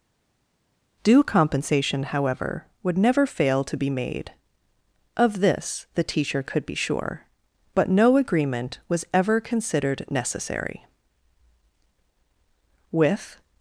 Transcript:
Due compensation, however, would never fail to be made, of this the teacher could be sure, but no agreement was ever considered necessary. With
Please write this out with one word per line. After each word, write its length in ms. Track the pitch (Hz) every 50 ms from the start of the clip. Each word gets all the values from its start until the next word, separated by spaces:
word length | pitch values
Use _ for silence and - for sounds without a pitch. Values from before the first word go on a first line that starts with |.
| _ _ _ _ _ _ _ _ _ _ _ _ _ _ _ _ _ _ _ _ _
Due 200 | 208 233 277 285
compensation, 800 | - - 190 156 156 - - 143 - 156 143 135 - - 135 139
however, 600 | - - 143 139 131 131 - - - - - - _ _ _ -
would 140 | 180 165
never 280 | 180 202 240 254 285 285
fail 400 | 262 - - 151 135 131 135 135
to 140 | - -
be 140 | 131 139 139
made, 400 | 135 127 123 - - - - - - _ _ _ _ _ _ _ _ _ _ _ _ _ _ _ _
of 260 | - 240 233 208 185
this 440 | 185 185 - - - - - - - _ _
the 100 | - 160
teacher 380 | - - - 143 - - 139
could 240 | 135 - - 151 151
be 80 | - 147
sure, 540 | - - - - 60 - - - 151 _ _ _ _ _ _ _ _ _ _ _
but 140 | 190 170 -
no 280 | 190 196 220 247 262
agreement 640 | 277 262 - 185 160 147 139 127 120 123 127 - - _ _
was 160 | 170 165 - _ -
ever 260 | 185 185 208 220 226
considered 680 | 220 - 240 226 214 - - 147 139 139 139 - - -
necessary. 800 | 139 131 120 - - - - - - - - - - - _ _ _ _ _ _ _ _ _ _ _ _ _ _ _ _ _ _ _ _ _ _ _ _ _ _ _ _ _ _ _ _ _ _ _ _ _ _ _ _ _ _
With 480 | - 160 156 143 196 - - - - _ _ _ _ _